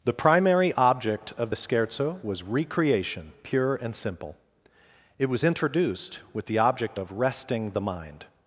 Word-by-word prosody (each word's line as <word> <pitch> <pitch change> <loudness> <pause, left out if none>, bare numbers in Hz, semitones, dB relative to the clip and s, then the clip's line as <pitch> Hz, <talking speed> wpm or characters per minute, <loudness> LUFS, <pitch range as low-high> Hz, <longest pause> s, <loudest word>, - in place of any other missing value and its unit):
The 120 - +1
primary 180 +4 +5
object 125 -4 +2
of 120 -1 -3
the - - -3
Scherzo 125 +9 -2
was 95 -4 -5
recreation 110 - 0
pure 135 +1 0
and 115 -3 -7
simple. 100 -7 -7 0.8
It 135 -1 0
was 125 +1 -1
introduced 160 - 0
with - - -7
the 110 - 0
object 115 -3 +2
of 95 -2 -7
resting 125 -1 -2
the 105 - -1
mind. 85 -7 -8
120 Hz, 150 wpm, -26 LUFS, 105-140 Hz, 0.8 s, primary